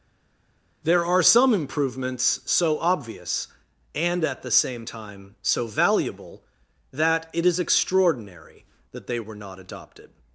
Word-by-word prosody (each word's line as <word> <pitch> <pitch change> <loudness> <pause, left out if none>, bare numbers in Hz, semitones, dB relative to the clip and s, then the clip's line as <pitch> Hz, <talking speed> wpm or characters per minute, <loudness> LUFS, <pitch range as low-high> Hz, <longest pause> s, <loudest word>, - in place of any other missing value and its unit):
There 170 +1 +2
are 180 +1 +3
some 240 +7 +6
improvements 130 -6 -1
so 160 -3 +2
obvious, 125 - -2 0.5
and 175 +2 -1
at 140 -4 -2
the 125 - -7
same 120 0 +2
time 100 -3 -12
so 120 - 0
valuable, 110 - -1 0.5
that 160 +3 0
it 170 +1 -2
is 180 0 +3
extraordinary 155 - 0 0.3
that - - -12
they 120 -1 -3
were 110 -1 -10
not 100 -2 -12
adopted. 95 -1 -14
140 Hz, 130 wpm, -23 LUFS, 110-170 Hz, 0.5 s, some